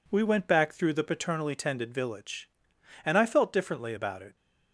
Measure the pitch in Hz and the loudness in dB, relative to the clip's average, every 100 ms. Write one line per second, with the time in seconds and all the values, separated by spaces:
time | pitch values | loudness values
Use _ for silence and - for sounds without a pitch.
0 | _ 202 220 214 - 165 156 - 165 151 | _ 0 2 0 4 4 4 0 0 0
1 | 151 160 - 160 151 139 151 131 117 123 | -2 -4 -2 -4 -4 -4 -4 -4 -4 -4
2 | 127 101 - - - _ _ _ _ - | -4 -6 -12 -14 -16 _ _ _ _ -8
3 | 156 180 226 - 220 196 - 143 117 107 | 2 2 4 2 2 0 -2 -6 -6 -6
4 | 107 95 98 _ _ _ _ | -6 -8 -16 _ _ _ _